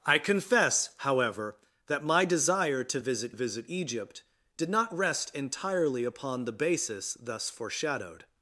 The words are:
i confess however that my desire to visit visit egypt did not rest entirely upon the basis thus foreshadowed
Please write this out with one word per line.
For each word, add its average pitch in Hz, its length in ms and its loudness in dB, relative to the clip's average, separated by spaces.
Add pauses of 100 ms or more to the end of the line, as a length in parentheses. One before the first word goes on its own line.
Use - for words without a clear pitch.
i 147 120 4
confess 202 800 4
however 113 600 0 (300)
that 147 160 0
my 160 220 4
desire 170 600 2
to 139 140 -2
visit 120 340 -2
visit 113 360 -6
egypt 127 560 -6 (340)
did 165 120 -2
not 220 260 0
rest 170 400 -2
entirely 143 680 0
upon 127 400 -4
the 117 80 -4
basis 117 680 -2
thus 120 280 -6
foreshadowed 110 760 -6 (160)